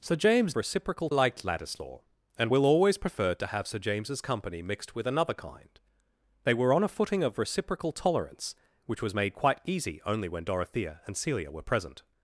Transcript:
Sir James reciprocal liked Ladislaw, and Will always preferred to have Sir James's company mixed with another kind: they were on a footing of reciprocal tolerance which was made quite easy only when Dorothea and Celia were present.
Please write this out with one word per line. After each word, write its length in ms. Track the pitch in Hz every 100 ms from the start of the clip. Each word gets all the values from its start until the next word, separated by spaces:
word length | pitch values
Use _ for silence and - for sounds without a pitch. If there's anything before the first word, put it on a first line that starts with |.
Sir 120 | -
James 420 | 165 214 240 208 117
reciprocal 540 | - - - - 160
liked 320 | 139 127 -
Ladislaw, 580 | 95 82 80 - 65 64 _ _ _ -
and 140 | 113
Will 160 | 131
always 320 | 139 156 202 190
preferred 420 | 180 - 92 87
to 80 | 98
have 220 | 104 -
Sir 100 | 110
James's 420 | 104 104 107 139
company 420 | - 117 90 85
mixed 300 | 87 101 -
with 140 | 120 117
another 280 | 143 165
kind: 440 | 107 95 - - _ _ _ _ _ _ _
they 100 | -
were 200 | 117 127
on 100 | 147
a 60 | 208
footing 340 | - 208 196
of 160 | 139 -
reciprocal 540 | - - - 185 165
tolerance 640 | - 185 147 78 - - - _ _
which 160 | - 110
was 140 | 110
made 180 | 101 98
quite 280 | - 139 135
easy 360 | - 185 104 76
only 220 | - 110 92
when 160 | 85
Dorothea 580 | 85 92 87 123 85 82 -
and 100 | 98
Celia 360 | - 120 73
were 100 | 78
present. 400 | - 120 73 - _ _